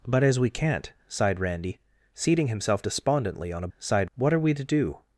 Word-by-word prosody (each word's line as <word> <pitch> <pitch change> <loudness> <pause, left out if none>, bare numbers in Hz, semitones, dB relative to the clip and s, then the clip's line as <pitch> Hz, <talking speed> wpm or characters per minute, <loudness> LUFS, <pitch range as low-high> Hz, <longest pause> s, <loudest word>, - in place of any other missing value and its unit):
"But 130 +2 +3
as 135 -2 +5
we 125 -1 +3
can't," 155 +7 -2 0.2
sighed 95 -3 0
Randy, 90 0 -4 0.3
seating 165 -2 +2
himself 105 -2 -1
despondently 95 - -1
on 85 +1 -7
a - - -6
sighed. 100 -4 0
"What 140 +5 +2
are 165 - +4
we 155 -1 +3
to 140 -1 -6
do?" 145 0 0
125 Hz, 195 wpm, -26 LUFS, 95-145 Hz, 0.3 s, as